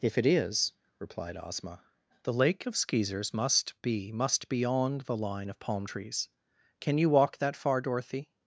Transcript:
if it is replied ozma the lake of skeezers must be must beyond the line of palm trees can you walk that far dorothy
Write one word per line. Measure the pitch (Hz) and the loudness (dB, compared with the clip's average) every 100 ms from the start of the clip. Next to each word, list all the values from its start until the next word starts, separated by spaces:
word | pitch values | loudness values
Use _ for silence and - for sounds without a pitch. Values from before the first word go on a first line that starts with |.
if | 120 - | 2 4
it | |
is | 120 175 90 104 - _ _ _ | 4 4 2 -2 -2 _ _ _
replied | 85 - 85 87 | -10 -8 -8 -8
ozma | 82 - 90 87 _ _ _ _ | -8 -8 -10 -12 _ _ _ _
the | - | -2
lake | 120 139 190 | 4 4 2
of | 247 | -4
skeezers | 220 - 123 101 98 107 | -4 0 0 0 -2 -4
must | 110 131 - - - | -2 2 0 0 -6
be | 120 110 98 | -2 -2 -4
must | 110 135 - - | -2 0 0 -2
beyond | 123 120 131 131 139 | -2 2 2 0 -2
the | 135 | -4
line | 113 104 98 101 | -2 -2 -4 -6
of | 95 | -8
palm | - 104 | -4 -4
trees | 101 101 104 - - _ _ _ _ _ | -4 -8 -6 -6 -8 _ _ _ _ _
can | - 147 | 0 2
you | 160 | 6
walk | 143 139 - | 6 6 2
that | 143 143 | -4 -2
far | 147 131 | 0 0
dorothy | 127 123 - 131 147 _ | 0 -4 -4 -8 -10 _